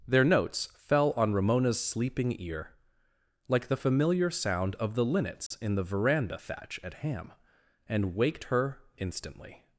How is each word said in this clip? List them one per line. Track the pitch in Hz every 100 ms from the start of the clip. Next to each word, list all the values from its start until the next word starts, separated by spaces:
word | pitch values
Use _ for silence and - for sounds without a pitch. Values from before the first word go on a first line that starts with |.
| -
Their | 131
notes | 135 165 85 - -
fell | - - 147 147 120
on | 107
Ramona's | 101 98 123 127 110
sleeping | - 110 127 - 123 -
ear, | 87 78 80 _ _ _ _ _ _ _ -
like | 123 -
the |
familiar | 135 135 131 156 180 175
sound | - 104 90 95
of | - 110
the | 113
linnets | 120 185 104 - - -
in | 110
the | 98
veranda | 90 98 120 156 104
thatch | - - - - -
at | 92
ham, | - - 104 - - _ _ _ _ -
and | 107 98
waked | 90 131 160
her | - 123 135 139 - -
instantly. | 95 - - - - - _